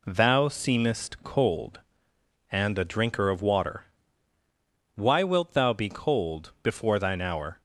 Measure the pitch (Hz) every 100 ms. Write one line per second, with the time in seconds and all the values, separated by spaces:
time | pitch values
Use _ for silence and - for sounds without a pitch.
0 | - 92 117 135 113 - - 120 117 110
1 | - - - - 120 82 - - _ _
2 | _ _ _ _ _ 98 104 98 87 107
3 | 117 - 98 92 101 101 87 - - _
4 | _ _ _ _ _ _ _ _ _ -
5 | 110 151 190 180 170 143 127 107 104 -
6 | - 131 82 80 80 _ 117 - 110 104
7 | 95 92 90 82 76 -